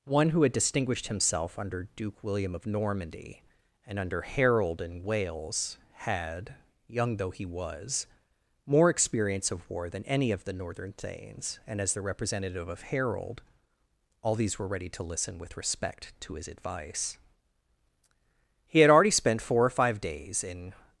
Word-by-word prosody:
One 145 +3 +4
who 165 -1 +4
had 140 - +6
distinguished 130 -4 +1
himself 90 -4 +1
under 95 -1 -7
Duke 105 -2 -8
William 100 -4 -3
of - - -11
Normandy, 105 -5 -5 0.4
and 100 - -7
under 90 -3 -3
Harold 115 -8 +2
in 85 +1 -9
Wales, 95 -7 -2
had, 80 +1 -5 0.3
young 120 -1 -1
though 95 -2 -3
he 95 +2 -9
was, 90 0 -4 0.6
more 150 +5 +7
experience 100 - +2
of 90 0 -9
war 85 0 -6
than 95 +4 -8
any 135 -3 +1
of 100 -2 -4
the 100 - -6
northern 95 +1 -9
thanes, - - -8
and 110 -2 -6
as 100 -2 +2
the 100 - -6
representative 95 -3 -4
of 85 - -9
Harold 130 -6 -3 0.8
all 110 0 +1
these 110 -4 -1
were 100 - -4
ready 95 -2 -5
to 85 - -10
listen 85 -2 -4
with - - -14
respect - - -4
to - - -11
his - - -10
advice. - - -5 1.5
He 160 - +7
had 150 - +11
already 160 +7 +11
spent 115 - +4
four 120 +1 +4
or 125 - +3
five 120 -4 +3
days - - -3
in 90 +1 -11
100 Hz, 160 wpm, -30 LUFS, 90-120 Hz, 1.5 s, had